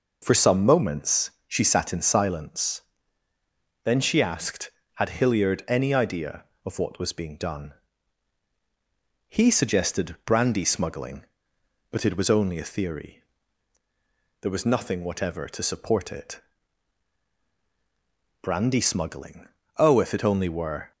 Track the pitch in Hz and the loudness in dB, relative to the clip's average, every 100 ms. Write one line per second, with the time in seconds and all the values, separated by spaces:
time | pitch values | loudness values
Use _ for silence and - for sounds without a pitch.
0 | _ _ - 120 - 95 104 165 101 73 | _ _ 2 4 6 4 6 4 2 -4
1 | - - - _ _ - 110 - - 87 | -2 -2 -4 _ _ 0 2 2 0 -2
2 | - 110 101 82 73 - - - _ _ | 2 2 2 -2 -8 -6 -6 -8 _ _
3 | _ _ _ _ _ _ _ _ 117 127 | _ _ _ _ _ _ _ _ 0 0
4 | - 165 101 82 - - - _ _ - | 2 2 0 -2 -8 -8 -16 _ _ -4
5 | 104 - 127 113 98 95 - 123 135 135 | -4 2 2 4 2 0 -2 0 2 0
6 | 113 87 76 - _ _ - - 90 - | 0 -4 -6 -10 _ _ -10 -4 -6 -4
7 | 90 - 82 76 87 73 73 - _ _ | -6 -6 -10 -6 -6 -6 -12 -18 _ _
8 | _ _ _ _ _ _ _ _ _ _ | _ _ _ _ _ _ _ _ _ _
9 | _ _ _ - 240 - 123 98 87 - | _ _ _ 4 4 4 2 2 2 -2
10 | 82 80 - 113 123 101 82 - 82 78 | -4 -8 2 4 4 0 -2 -2 -4 -4
11 | 64 69 _ _ _ _ _ _ _ - | -10 -12 _ _ _ _ _ _ _ -2
12 | 104 87 95 107 98 82 76 - 92 76 | -2 0 2 2 2 -4 -6 -6 -4 -6
13 | - _ _ _ _ _ _ _ _ _ | -12 _ _ _ _ _ _ _ _ _
14 | _ _ _ _ 104 92 117 123 - 90 | _ _ _ _ -6 -2 0 0 -2 -6
15 | 87 85 90 80 69 - - 90 - 110 | -6 -4 -6 -6 -10 -6 -6 -6 0 0
16 | - 69 - - _ _ _ _ _ _ | 0 -12 -14 -20 _ _ _ _ _ _
17 | _ _ _ _ _ _ _ _ _ _ | _ _ _ _ _ _ _ _ _ _
18 | _ _ _ _ - 87 120 123 - 90 | _ _ _ _ -4 0 0 0 0 -2
19 | 82 71 - - - _ _ - 156 123 | -6 -8 -16 -20 -20 _ _ 2 6 6
20 | 90 - 110 98 92 82 80 76 - _ | 4 0 2 2 0 -2 -4 -6 -10 _